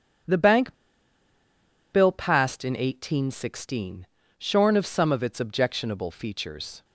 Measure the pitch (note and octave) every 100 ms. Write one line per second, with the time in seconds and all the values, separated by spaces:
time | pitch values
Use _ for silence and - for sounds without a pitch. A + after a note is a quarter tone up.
0 | _ _ - F3 G3+ A3+ C4 _ _ _
1 | _ _ _ _ _ _ _ _ _ G3
2 | F#3+ - - D3+ C3 - B2+ B2+ C3 -
3 | - D3 C3+ - A#2+ - - B2 F#2+ F#2
4 | F2+ _ _ _ - G3+ G#3 G#3 - -
5 | D#3 C3 A#2+ - A2+ A2+ B2 - A#2 G2
6 | F2+ - A#2 G2+ E2+ D2+ - - _